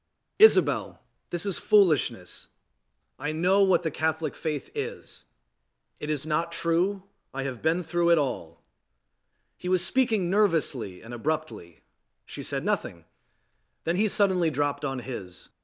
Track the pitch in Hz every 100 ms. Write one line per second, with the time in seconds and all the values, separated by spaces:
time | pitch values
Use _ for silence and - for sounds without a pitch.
0 | _ _ _ _ 214 185 143 117 98 87
1 | _ _ _ 170 202 185 - 208 190 139
2 | - 107 90 - - _ _ _ _ _
3 | _ _ 143 156 175 196 196 180 160 -
4 | 160 - 156 - 160 147 - 147 127 90
5 | - - _ _ _ _ _ _ _ _
6 | 147 151 160 156 165 - 165 165 190 202
7 | - _ _ 135 135 120 156 175 - 175
8 | 170 160 139 101 82 - _ _ _ _
9 | _ _ _ _ _ _ 180 185 - 254
10 | 254 214 175 196 208 165 - 131 104 90
11 | 110 120 139 156 - 107 87 - _ _
12 | _ _ - - 131 139 170 208 120 85
13 | _ _ _ _ _ _ _ _ - 180
14 | 214 - 196 185 165 135 147 - 143 131
15 | 110 117 92 - - _